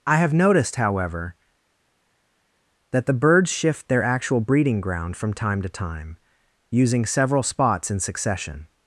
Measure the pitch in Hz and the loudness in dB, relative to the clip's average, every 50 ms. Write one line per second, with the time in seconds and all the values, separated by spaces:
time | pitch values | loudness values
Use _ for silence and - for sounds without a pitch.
0 | _ 139 151 160 170 151 151 165 185 202 196 165 117 - - 127 117 104 101 95 | _ 2 2 4 4 4 4 4 4 4 4 4 2 0 -2 -2 0 0 0 -2
1 | 90 87 85 85 85 87 - _ _ _ _ _ _ _ _ _ _ _ _ _ | -4 -4 -6 -8 -8 -10 -12 _ _ _ _ _ _ _ _ _ _ _ _ _
2 | _ _ _ _ _ _ _ _ _ _ _ _ _ _ _ _ _ _ - 127 | _ _ _ _ _ _ _ _ _ _ _ _ _ _ _ _ _ _ -2 -2
3 | 123 - 135 120 139 156 165 185 185 165 - - - 160 147 - - - - 123 | 0 0 0 2 4 6 6 6 4 2 -2 0 0 0 0 -2 -2 0 0 2
4 | 104 120 127 127 - - 135 120 110 113 135 147 151 139 113 101 90 95 90 85 | 2 0 -2 -2 -2 0 0 0 2 2 2 2 4 2 0 0 -2 -2 -4 -4
5 | 82 87 90 - - 107 101 - 113 104 101 98 92 92 - - 98 82 80 78 | -4 -6 -6 -4 -4 -4 -4 -2 -2 -2 -2 -2 -4 -6 -6 -6 -6 -6 -6 -8
6 | 78 80 82 _ _ _ _ _ _ _ _ _ _ _ - 120 131 117 123 120 | -10 -14 -16 _ _ _ _ _ _ _ _ _ _ _ 0 2 2 2 2 0
7 | 117 110 - 143 135 131 143 139 123 - - - 135 120 101 87 - - 104 95 | -2 -2 0 0 0 2 2 0 -2 -2 -2 0 0 0 0 -2 -2 -4 -4 -4
8 | - - 92 - - 113 98 - - - 73 73 78 _ _ _ _ | -4 -6 -8 -4 -4 -4 -4 -4 -6 -10 -12 -12 -16 _ _ _ _